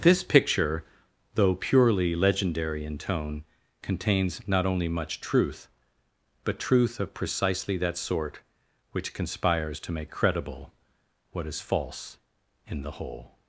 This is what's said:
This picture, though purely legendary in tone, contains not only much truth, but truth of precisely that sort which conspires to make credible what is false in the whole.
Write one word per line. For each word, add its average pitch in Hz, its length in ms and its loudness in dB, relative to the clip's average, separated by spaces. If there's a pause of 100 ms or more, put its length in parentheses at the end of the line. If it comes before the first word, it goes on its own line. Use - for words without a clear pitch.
This 180 220 4
picture, 80 600 2 (520)
though 95 180 4
purely 98 600 4
legendary 82 720 0
in 76 120 -6
tone, 76 480 -4 (380)
contains 98 640 0
not 95 180 2
only 90 220 2
much 82 320 -4
truth, 87 480 0 (800)
but 104 120 -2
truth 123 420 2
of 98 140 -4
precisely 95 640 -2
that 87 220 -2
sort 78 420 -4 (520)
which - 200 -4
conspires 82 680 -2
to - 120 -8
make 78 180 -4
credible 73 600 -2 (600)
what 82 140 -6
is 76 140 -8
false - 560 -4 (500)
in 76 160 -6
the 71 100 -6
whole. 60 440 -10 (120)